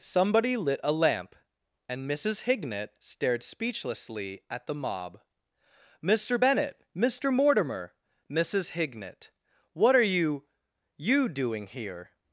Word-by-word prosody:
Somebody 225 +7 +3
lit 140 -10 -1
a 145 - +2
lamp, 160 +1 +1 0.5
and 125 +2 -7
Missus 175 +9 +1
Hignett 115 - -3
stared 120 -1 -2
speechlessly 115 - -3
at 120 - -8
the - - -4
mob. 95 -11 -7 0.8
"Mister 215 +7 +3
Bennett! 275 +3 +2
Mister 250 +6 +2
Mortimer!" 215 - +2 0.3
"Missus 170 +5 +2
Hignett! 120 - -6 0.4
What 235 +10 +6
are 235 -4 +6
you 155 -6 0 0.5
you 255 - +2
doing 120 - -4
here?" 95 -7 -10
165 Hz, 115 wpm, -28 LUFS, -, 0.8 s, What